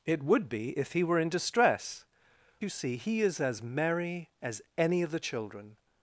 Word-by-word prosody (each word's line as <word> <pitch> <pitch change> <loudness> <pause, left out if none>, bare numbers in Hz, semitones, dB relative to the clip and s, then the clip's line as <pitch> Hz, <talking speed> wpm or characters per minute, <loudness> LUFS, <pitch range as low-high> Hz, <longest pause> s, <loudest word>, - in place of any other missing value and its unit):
"It 160 -3 0
would 140 - +4
be, 115 +1 -4
if 140 +1 -2
he 175 +1 +3
were 170 -1 +3
in 165 +1 +1
distress; 210 +7 +2 0.6
you 205 - -2
see 130 -8 -3
he 220 - -2
is 190 -8 +2
as 125 -6 -1
merry 165 +6 -2
as 120 -4 -6
any 175 +1 +3
of 170 - -2
the 165 -1 -3
children?" 105 -5 -7
160 Hz, 190 wpm, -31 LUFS, 125-175 Hz, 0.6 s, would